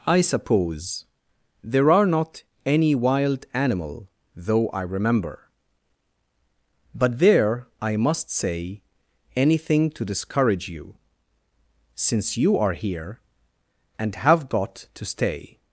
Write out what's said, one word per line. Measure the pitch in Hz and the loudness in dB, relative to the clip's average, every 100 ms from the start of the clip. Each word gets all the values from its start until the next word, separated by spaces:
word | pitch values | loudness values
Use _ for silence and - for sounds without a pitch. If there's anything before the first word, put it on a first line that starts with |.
| - | 2
I | 180 | 2
suppose | 175 123 - 110 87 78 85 - _ _ _ _ _ _ | 2 -2 2 2 2 -4 -10 -12 _ _ _ _ _ _
there | 113 131 143 | -2 2 4
are | 185 | 4
not | 202 160 156 - _ _ | 4 0 -4 -10 _ _
any | 139 151 156 | 0 2 2
wild | 139 123 139 139 135 - | 2 2 2 0 -2 -6
animal | 123 139 95 78 73 95 _ _ | -2 0 0 -4 -10 -14 _ _
though | - 87 110 113 | -12 0 0 0
I | 98 | -4
remember | 90 95 110 117 82 - _ _ _ _ _ _ _ _ _ _ _ _ _ _ _ | -4 -2 0 0 -2 -12 _ _ _ _ _ _ _ _ _ _ _ _ _ _ _
But | 117 127 120 | -2 -2 4
there, | 185 170 107 120 - _ | 4 6 2 -2 -8 _
I | 110 107 | -2 0
must | 123 165 - | 0 0 -6
say | - 92 85 87 101 _ _ _ _ _ | -4 -4 -4 -6 -10 _ _ _ _ _
anything | - 143 160 - 151 156 | 0 2 2 2 2 2
to | - | -2
discourage | 101 98 - 139 127 95 - | -6 -6 -4 0 2 0 -4
you, | 80 73 - _ _ _ _ _ _ _ _ _ | -12 -14 -20 _ _ _ _ _ _ _ _ _
since | - - 113 - - | -8 -2 -2 -2 0
you | 170 214 | 2 2
are | 101 | 0
here, | 82 98 85 80 113 _ _ _ _ _ _ _ - | 0 -4 -4 -8 -14 _ _ _ _ _ _ _ -6
and | 107 | -6
have | - 120 165 135 | 0 4 4 2
got | 107 95 - - | -4 -4 -8 -20
to | - | -12
stay." | 110 - 110 73 - _ _ | -12 -2 -2 -2 -12 _ _